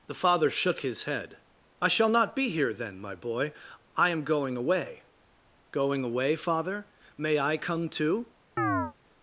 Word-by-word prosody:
The - - -8
father 175 -3 +4
shook - - +2
his - - -2
head. - - -5 0.4
"I - - +4
shall 225 -1 +6
not 230 -1 +4
be 270 -2 +2
here 160 -7 +1
then, 105 -6 -8
my 100 0 -9
boy. 120 - -3 0.4
I 180 - +6
am 165 -3 -1
going 140 -4 0
away" 185 - -1 0.7
"Going 140 -1 0
away, 130 +5 +1
father? 175 +6 -2 0.3
May 155 0 +1
I 145 +2 +2
come 165 +1 -2
too?" 160 +10 0
155 Hz, 155 wpm, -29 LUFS, 135-180 Hz, 0.7 s, shall